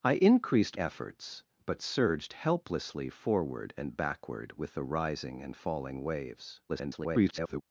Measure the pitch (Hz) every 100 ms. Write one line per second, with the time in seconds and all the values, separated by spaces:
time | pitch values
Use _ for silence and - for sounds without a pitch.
0 | 131 143 190 247 - 123 98 - 80 -
1 | - - - - _ _ - 82 - -
2 | 110 80 - - 160 170 - 80 - -
3 | 65 - - 104 73 62 50 - 71 60
4 | 78 69 - 57 55 - 73 - 67 80
5 | 80 73 67 64 67 - 90 78 67 67
6 | 71 76 65 - - - _ 76 71 -
7 | 80 139 95 - - 71 _